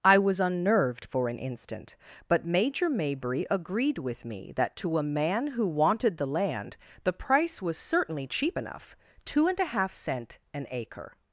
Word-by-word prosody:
I 195 +1 +10
was 195 -1 +4
unnerved 180 - +2
for 125 -2 -1
an 120 - -5
instant, 125 -2 -4 0.3
but 170 -1 +3
Major 235 - +2
Mabry 140 - -2
agreed 205 +10 0
with 120 -2 -6
me 105 -5 -10
that - - 0
to 165 -3 0
a 155 - +1
man 155 - 0
who 235 -7 -1
wanted 180 +6 +2
the 145 - -1
land 140 - -2 0.3
the 185 - +2
price 290 - +2
was 165 -3 -1
certainly 160 - +2
cheap 290 - 0
enough, - - -8 0.3
two 305 +4 +4
and 375 +1 -1
a 380 - +3
half 190 - -1
cent 120 -9 0 0.2
an 140 -1 -6
acre. 120 -3 -9
175 Hz, 175 wpm, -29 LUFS, 135-225 Hz, 0.3 s, I